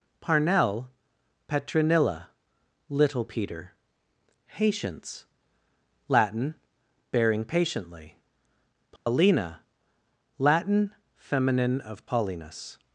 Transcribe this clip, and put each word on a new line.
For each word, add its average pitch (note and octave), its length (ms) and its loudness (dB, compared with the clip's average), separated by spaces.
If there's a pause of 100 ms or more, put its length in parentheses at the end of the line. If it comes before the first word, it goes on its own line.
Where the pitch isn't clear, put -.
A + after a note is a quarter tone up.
(180)
Parnell, D3+ 680 0 (600)
Petronilla, D3+ 760 0 (640)
little C#3 360 2
Peter. F#2 480 -6 (760)
Patience, - 760 -4 (840)
Latin, A#2 480 2 (560)
bearing A2+ 320 2
patiently. F2 720 -4 (760)
Paulina, A#2+ 720 2 (760)
Latin, F3+ 560 0 (240)
feminine B2+ 640 0
of G#2 240 -14
Paulinus. F#2 760 -6 (160)